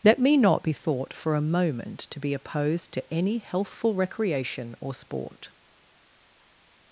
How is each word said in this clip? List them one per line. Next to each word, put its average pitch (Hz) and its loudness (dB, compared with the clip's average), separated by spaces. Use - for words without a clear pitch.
Let 214 8
me 277 6
not 220 6
be 156 0
thought 135 -2
for 156 0
a 151 2
moment 156 0
to - -12
be 143 -2
opposed 151 -2
to - -6
any 185 0
healthful 208 -2
recreation 147 -4
or 131 -8
sport. - -10